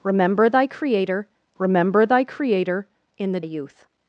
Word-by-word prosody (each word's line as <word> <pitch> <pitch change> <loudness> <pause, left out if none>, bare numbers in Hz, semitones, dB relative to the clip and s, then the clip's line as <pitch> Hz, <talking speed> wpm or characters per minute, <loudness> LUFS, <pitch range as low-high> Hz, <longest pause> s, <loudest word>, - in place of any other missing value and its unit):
Remember 195 +3 +3
thy 260 +2 +4
Creator 205 -9 -3 0.3
remember 190 +3 +3
thy 250 +2 +4
Creator 195 -9 -2 0.3
in 195 -2 -3
the 185 - -4
youth. 155 -4 -12
195 Hz, 130 wpm, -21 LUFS, 185-225 Hz, 0.3 s, thy